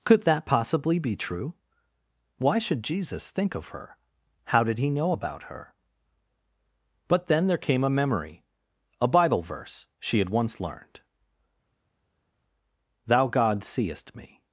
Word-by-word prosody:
Could 225 -2 +6
that 160 -4 +3
possibly 160 +8 +1
be 125 -10 -2
true? 90 -2 -6 0.8
Why 140 - +2
should 170 - -2
Jesus 170 - -5
think 195 0 -2
of - - -9
her? - - -14 0.5
How 115 0 +4
did 115 0 -2
he 140 +3 0
know 150 +5 0
about 170 - -5
her? - - -15 1.3
But 180 0 +2
then 160 +3 +3
there 180 -2 +2
came 135 -4 0
a 135 - +2
memory 115 - -1 0.6
a 120 - +4
Bible 170 - +4
verse 85 - -12
she 110 - 0
had 95 -2 0
once 115 +2 -1
learned:" 85 -6 -10 2.0
Thou 125 +3 +5
God 115 -5 +1
seest - - -5
me." - - -19
135 Hz, 140 wpm, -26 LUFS, 115-170 Hz, 2.0 s, Could